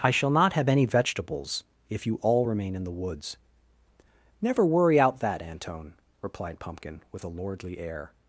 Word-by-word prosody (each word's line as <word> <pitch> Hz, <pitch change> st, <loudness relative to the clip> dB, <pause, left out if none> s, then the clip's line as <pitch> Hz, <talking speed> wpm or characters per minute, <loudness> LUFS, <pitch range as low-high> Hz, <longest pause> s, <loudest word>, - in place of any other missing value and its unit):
I 130 Hz, -, +6 dB
shall 140 Hz, +2 st, +3 dB
not 175 Hz, +5 st, +5 dB
have 150 Hz, -4 st, +1 dB
any 135 Hz, 0 st, +5 dB
vegetables 120 Hz, +1 st, -1 dB, 0.3 s
if 110 Hz, +2 st, -7 dB
you 110 Hz, -, -2 dB
all 120 Hz, +3 st, +3 dB
remain 100 Hz, -5 st, -3 dB
in 95 Hz, -, -6 dB
the 90 Hz, -, -8 dB
woods." 90 Hz, -4 st, -8 dB, 1.0 s
"Never 235 Hz, 0 st, +2 dB
worry 170 Hz, -2 st, +5 dB
out 130 Hz, -1 st, +4 dB
that, 100 Hz, -7 st, -2 dB
Antone," 80 Hz, -1 st, -12 dB, 0.3 s
replied -, -, -9 dB
Pumpkin -, -, -13 dB
with -, -, -13 dB
a -, -, -7 dB
lordly 90 Hz, +1 st, -9 dB
air. 80 Hz, -4 st, -10 dB
110 Hz, 175 wpm, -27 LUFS, 90-140 Hz, 1.0 s, I